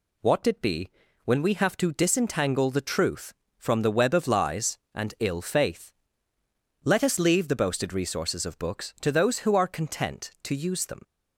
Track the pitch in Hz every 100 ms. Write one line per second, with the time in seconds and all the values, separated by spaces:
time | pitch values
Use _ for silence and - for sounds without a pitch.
0 | _ _ 110 165 240 - 107 80 95 _
1 | _ _ - 131 170 190 196 - 175 147
2 | 180 - 233 - 143 131 135 135 - -
3 | 151 73 - _ _ _ - 113 110 107
4 | 127 175 147 107 78 87 113 - _ -
5 | 107 - 107 85 - 147 117 - - _
6 | _ _ _ _ _ _ _ _ 135 208
7 | 269 - 170 175 156 135 98 - 98 95
8 | 87 82 80 87 85 - 85 101 - _
9 | 151 147 214 240 220 202 180 - 156 -
10 | 98 67 - _ - 139 175 185 - -
11 | - _ _